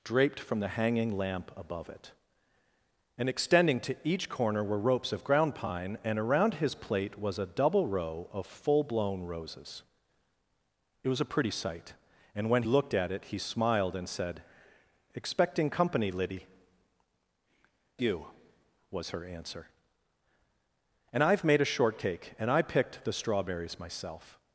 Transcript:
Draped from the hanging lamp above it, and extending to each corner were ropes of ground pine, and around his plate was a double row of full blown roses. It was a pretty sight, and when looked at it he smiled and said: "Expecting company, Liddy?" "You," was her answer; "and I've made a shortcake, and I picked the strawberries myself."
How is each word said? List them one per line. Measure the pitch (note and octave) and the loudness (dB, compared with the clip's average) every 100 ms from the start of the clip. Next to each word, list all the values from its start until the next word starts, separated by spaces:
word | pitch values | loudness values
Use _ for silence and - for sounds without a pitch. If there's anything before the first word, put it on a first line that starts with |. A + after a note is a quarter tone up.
Draped | - A#2+ C#3+ - | 0 2 2 0
from | - A2+ | -4 -2
the | G2+ | -2
hanging | A2+ A2+ A#2 A2+ | 0 0 2 0
lamp | G2 F#2+ F#2 F2 | 0 -2 -4 -6
above | - E2+ E2+ D#2+ | -14 -10 -10 -10
it, | - - _ _ _ _ _ _ _ _ _ _ - | -16 -20 _ _ _ _ _ _ _ _ _ _ -4
and | B2+ | -2
extending | B2 - F3 E3+ B2 | -2 6 6 8 4
to | - B2+ | -2 -2
each | D#3 F#3 - | 0 0 -2
corner | - A2+ G#2+ | 0 2 2
were | G#2 G#2 | 0 2
ropes | A2+ B2 - | 2 2 0
of | G2+ | -6
ground | - C#3+ D#3 | 2 4 4
pine, | - F#2 F2 F#2 A2 | 0 -6 -4 -6 -4
and | A2 G#2+ | -2 -2
around | A2+ D3 A3+ | 2 2 2
his | - D3 | 2 -4
plate | - - G2+ G2 - | -4 -2 -2 -2 -4
was | G2+ G2 | -4 -2
a | |
double | F#2 F2 C#3+ G3+ | -4 2 2 2
row | C#3+ F#2+ E2 D#2+ F2+ | 2 0 -2 -6 -8
of | G2+ - | -8 -8
full | - - D3 | -6 2 2
blown | C3+ A2+ G2+ F#2+ | 4 0 0 -2
roses. | F2 E2+ D#2+ - C#2 - _ _ _ _ _ _ _ _ _ _ _ _ | -6 -6 -8 -14 -16 -18 _ _ _ _ _ _ _ _ _ _ _ _
It | C3 | -2
was | B2+ | 0
a | |
pretty | C#3+ - A#2 | 0 0 0
sight, | - F#2+ E2 - - _ _ _ | -2 -6 -8 -16 -20 _ _ _
and | G#2 A2 | -4 2
when | B2 | 2
looked | A2 C3+ C#3 | 4 2 4
at | G2+ F2+ | 0 0
it | G2 | -6
he | - G2+ | -6 -8
smiled | - A#2 A2+ A2 F#2 | -6 0 2 2 0
and | F2+ F2+ | -4 -8
said: | - F2 E2 - - - _ _ _ _ | -6 -6 -6 -16 -20 -20 _ _ _ _
"Expecting | - - - F3 - D3 | -12 -6 0 0 2 -2
company, | - F3 C#3 G2+ | 0 0 2 0
Liddy?" | F#2 F#2 F#2+ - _ _ _ _ _ _ _ _ _ _ _ _ _ _ - | -2 -4 -6 -14 _ _ _ _ _ _ _ _ _ _ _ _ _ _ -2
"You," | A#2+ F2 D2+ - _ _ _ _ _ | 0 0 -6 -20 _ _ _ _ _
was | F#2 E2 | -8 -6
her | F2+ | -8
answer; | F2+ E2+ - E2+ - _ _ _ _ _ _ _ _ _ _ _ _ _ _ | -8 -12 -12 -14 -16 _ _ _ _ _ _ _ _ _ _ _ _ _ _
"and | B2 | 2
I've | D#3 G3 D#3 | 4 4 4
made | D3 | 4
a | C#3+ | 4
shortcake, | - A#2 A2 G2+ E2+ - - | 2 2 2 -4 -4 -12 -4
and | A2 | 0
I | D3 | 2
picked | E3+ D3+ - - - | 2 0 0 -4 -6
the | |
strawberries | - - G2+ F#2 F2 E2+ - | -4 -2 -2 -2 -6 -8 -10
myself." | E2 - F2+ D#2+ - - _ | -12 -10 -10 -12 -18 -20 _